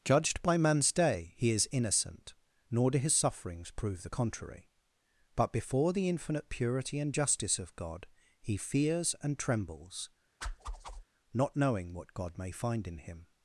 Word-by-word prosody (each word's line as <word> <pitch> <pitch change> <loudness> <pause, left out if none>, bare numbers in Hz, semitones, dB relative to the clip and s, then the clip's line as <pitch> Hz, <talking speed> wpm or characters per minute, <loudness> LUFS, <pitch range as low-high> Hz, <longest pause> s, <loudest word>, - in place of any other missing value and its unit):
Judged 145 +4 +4
by 170 -1 +3
man's 155 -4 +5
day 100 - +1
he 120 - +2
is 105 -4 +3
innocent; 120 -7 +1 0.4
nor 120 +3 +3
do 150 - +1
his 155 +2 +4
sufferings 90 - 0
prove 100 -5 -6
the - - -11
contrary. 115 -4 -6 0.6
But - - +1
before 145 +7 +1
the 190 -2 0
infinite 155 -3 -3
purity 130 +4 -2
and 145 -1 -2
justice 125 - +3
of 95 -1 -12
God, 80 -1 -11 0.3
he 105 - -4
fears 155 - +1
and 145 -1 -2
trembles, 95 -9 -4 1.2
not 140 +5 0
knowing 110 -12 0
what 85 - -14
God 90 -2 -8
may 95 -1 -8
find 115 0 -4
in 85 -2 -11
him. 85 0 -17
125 Hz, 155 wpm, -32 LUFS, 90-145 Hz, 1.2 s, man's